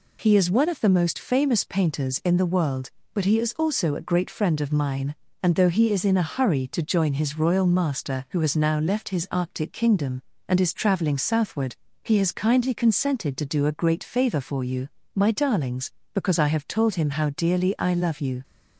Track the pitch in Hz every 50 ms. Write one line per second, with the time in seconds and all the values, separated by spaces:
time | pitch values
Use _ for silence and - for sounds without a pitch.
0 | _ _ _ - - 220 208 202 180 175 180 240 294 349 320 - - 196 185 180
1 | 175 170 - - - - 247 262 294 277 247 - - _ - 196 185 165 - -
2 | 135 131 131 - _ 180 175 175 185 170 175 185 165 143 131 131 131 - - -
3 | - _ _ 208 175 190 214 220 233 226 - - 320 320 302 - - 156 143 -
4 | 160 - 170 175 185 - - - 214 180 156 143 147 143 147 147 147 143 135 135
5 | 135 143 151 _ - - - _ - 175 165 190 185 175 170 208 226 220 208 185
6 | 214 196 190 190 165 151 - - 262 214 156 135 131 131 - - 156 - - 170
7 | 160 151 139 139 156 143 147 156 156 165 180 190 185 180 175 180 175 151 135 -
8 | - - 135 131 131 _ - 175 160 147 - 156 151 151 156 151 156 170 202 214
9 | - - 196 175 165 - - 180 175 - _ - 156 - - - 233 233 214 175
10 | 147 131 127 131 - - - - - - 190 180 185 170 - - - 214 190 165
11 | 170 151 143 135 - - 226 226 220 - - 147 135 127 - _ - - - _
12 | _ - 220 202 196 190 - - - 220 247 254 233 262 247 - 240 233 208 -
13 | - 285 277 233 - 147 135 - 147 139 - 147 143 151 151 - 170 165 165 165
14 | - - - 247 262 247 175 143 - - 147 135 127 123 127 127 131 - - -
15 | - - _ 190 196 220 214 - 294 277 233 170 139 123 123 127 - - - -
16 | - _ _ 196 - - 175 170 151 147 156 151 - - - 214 226 226 - 175
17 | 151 147 139 147 156 147 143 - 170 165 180 180 180 185 196 - 185 180 180 175
18 | 175 170 151 - 147 131 127 127 131 _ _ _ _ _ _